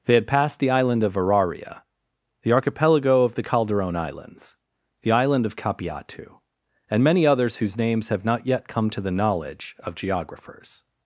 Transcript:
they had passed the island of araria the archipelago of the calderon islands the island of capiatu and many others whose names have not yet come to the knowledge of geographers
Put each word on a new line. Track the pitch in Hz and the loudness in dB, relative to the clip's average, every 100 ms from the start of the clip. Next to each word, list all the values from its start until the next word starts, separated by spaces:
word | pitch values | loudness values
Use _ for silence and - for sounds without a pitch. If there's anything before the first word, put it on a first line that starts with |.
they | - | 4
had | 120 110 | 2 4
passed | 139 143 - | 0 0 -2
the | 131 | 0
island | 131 127 120 | 2 2 2
of | 107 | 0
araria | 95 92 101 90 78 - - _ _ _ _ _ _ | 0 2 2 2 -4 -14 -18 _ _ _ _ _ _
the | 113 | 2
archipelago | 123 135 - 160 156 135 131 | 2 0 0 2 4 4 4
of | 123 | 2
the | 117 | -2
calderon | - 120 110 101 92 | -2 0 0 0 0
islands | 85 80 71 - - - _ _ _ _ _ | -2 -4 -8 -16 -20 -20 _ _ _ _ _
the | 113 | 2
island | 113 135 139 | 2 4 2
of | 110 | 0
capiatu | - 110 - 87 73 - - - - _ _ _ _ _ | -2 -6 -4 -8 -8 -12 -18 -18 -20 _ _ _ _ _
and | 107 | 2
many | 139 180 151 | 4 4 4
others | 131 120 - | 2 0 -2
whose | 104 98 | -4 -2
names | 113 113 104 | -2 -2 -2
have | 101 | -2
not | 110 117 127 | 0 -2 0
yet | 127 - | -4 -2
come | 117 110 | -2 -2
to | 104 | -2
the | 98 | -4
knowledge | 90 107 90 73 76 - - | 0 0 0 -6 -12 -18 -12
of | - | -12
geographers | 82 95 92 78 - - - - - _ _ | -8 -4 -4 -6 -16 -20 -20 -20 -20 _ _